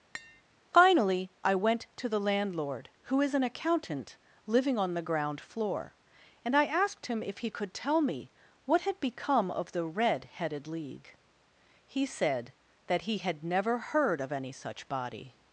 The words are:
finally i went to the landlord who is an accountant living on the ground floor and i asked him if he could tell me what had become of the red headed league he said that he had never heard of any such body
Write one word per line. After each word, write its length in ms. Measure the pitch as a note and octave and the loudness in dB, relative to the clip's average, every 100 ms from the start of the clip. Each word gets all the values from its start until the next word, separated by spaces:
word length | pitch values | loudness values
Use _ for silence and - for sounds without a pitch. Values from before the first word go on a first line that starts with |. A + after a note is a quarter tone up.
| _ - - - _ _ _ | _ -16 -16 -20 _ _ _
finally 600 | E4+ F#4 E4+ G3 F#3 F#3 _ | 8 8 8 4 2 -2 _
i 140 | F#3+ G3 | 0 2
went 320 | G#3+ A#3 - - | 2 0 -4 -8
to 120 | A#3+ | -2
the 120 | G#3+ | 0
landlord 680 | G3+ G3+ G3+ E3 C#3+ B2+ - _ | 2 0 0 -2 -4 -6 -10 _
who 180 | - C4+ | -2 0
is 140 | C#4+ | 2
an 80 | C#4 | 2
accountant 760 | B3 - D#4+ E4+ - C#3+ G#2+ - _ _ - | 0 -2 0 0 0 -6 -8 -16 _ _ 0
living 320 | A#3 C4+ A#3 | 2 2 0
on 160 | F#3 | 0
the 140 | E3+ E3 | -2 -2
ground 320 | D#3 D3 D3 | -2 0 -4
floor 560 | - A3+ G#3 C#3 C#2+ _ _ - - _ | -8 -4 -2 -2 -6 _ _ -20 -20 _
and 120 | A#3+ C#4+ | 0 2
i 100 | C#4+ | 2
asked 400 | D#4+ G4+ - - | 2 0 -2 -6
him 180 | A3+ | -4
if 140 | - G3 | -4 -6
he 120 | A3+ | -6
could 240 | - G3 | -4 -8
tell 260 | - C4+ D#4+ | -6 0 2
me 300 | C#4+ C3+ B2 _ - _ - | 2 -2 -10 _ -20 _ 0
what 160 | E4+ | 0
had 180 | G4 F#4+ | 0 -2
become 500 | C4 - - C4+ F#3 | -4 -4 2 2 2
of 220 | - E3+ | -2 -4
the 120 | F3 | -4
red 420 | E3 E3+ A#3 C#3+ - | -4 0 0 0 -4
headed 420 | - E3 D3 D3+ | -6 -4 -4 -6
league 480 | E3 C#3+ B2+ - - _ _ _ _ _ _ | -8 -8 -12 -18 -20 _ _ _ _ _ _
he 200 | _ C4+ | _ -4
said 480 | C4+ - E3 C3 A#2 _ _ _ | -4 0 0 0 -4 _ _ _
that 180 | - F3 | -2 -2
he 140 | E3+ G#3 | 0 -2
had 260 | F#3 D#3 | -2 -4
never 360 | E3 F3+ G#3 A#3+ | 0 0 2 -2
heard 420 | - D4+ C4 D#3 | 0 2 2 0
of 100 | C3 | -2
any 200 | C#3+ C3 | -4 -6
such 360 | A#2+ A#2 - - | -10 -10 -10 -6
body 480 | C3+ B2 A2+ B2+ _ _ | -4 -4 -8 -14 _ _